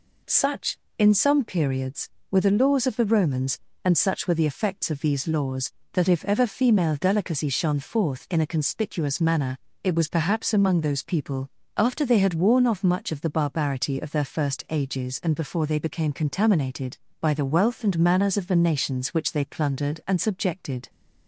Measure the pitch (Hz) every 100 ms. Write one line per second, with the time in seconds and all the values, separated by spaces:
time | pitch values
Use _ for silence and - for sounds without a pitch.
0 | _ _ - - 285 285 - - _ -
1 | 208 202 285 294 240 175 143 131 131 -
2 | - - - 190 190 208 277 277 254 220
3 | 208 220 170 127 131 - - - 170 175
4 | 196 - - 165 151 - 208 - - 147
5 | 151 139 165 156 135 131 - - - -
6 | 180 175 - 202 240 - 254 208 165 147
7 | 185 208 - 156 147 - 160 147 - 226
8 | 170 131 - 165 156 160 - - - -
9 | 143 - 165 160 131 131 - - 185 165
10 | 156 170 160 220 - 202 196 175 151 139
11 | - 165 - 135 139 - - - 226 -
12 | 254 226 190 165 190 254 247 202 185 180
13 | - 147 156 160 147 - 147 135 - 135
14 | 151 151 143 - 143 - - 160 135 135
15 | 127 127 165 151 151 170 151 151 151 -
16 | 156 - 147 - 220 175 131 - 127 -
17 | - - 151 143 135 156 220 - 214 175
18 | 175 185 202 196 180 175 170 151 - 127
19 | 127 165 - 147 143 - 147 135 143 156
20 | - 185 220 185 190 185 - 127 - _
21 | _ _